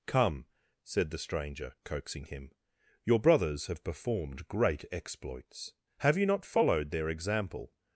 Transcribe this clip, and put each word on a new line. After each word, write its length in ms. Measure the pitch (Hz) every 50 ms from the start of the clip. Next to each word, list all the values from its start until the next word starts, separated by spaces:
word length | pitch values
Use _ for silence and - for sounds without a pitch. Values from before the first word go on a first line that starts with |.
| _
Come,' 400 | - - 131 120 92 76 67 62 _ _ _ _ _ _ _ _
said 280 | - - 101 87 78
the 80 | 78 78
stranger, 540 | - - 90 80 73 73 69 71 69 64 - _ _
coaxing 420 | - 78 71 - - - 73 67
him;' 260 | - - 67 67 65 _ _ _ _ _ _ _ _ _ _ _
your 160 | 110 117 110
brothers 480 | 107 165 170 120 90 78 73 73 -
have 160 | - 87 - _
performed 640 | 92 80 - - 123 117 98 78 69 67 67 73
great 360 | _ - 104 117 95 76 71 - -
exploits: 840 | 90 87 - - - _ - 69 64 64 - _ - - - - _ _ _ _ _ _
have 180 | - 143 151
you 80 | 190 202
not 200 | 190 196 196 -
followed 440 | - - 233 165 135 90 78 76 76
their 180 | 87 80 78 80
example 640 | 82 80 82 101 107 110 101 87 - 67 57 - _ _ _ _ _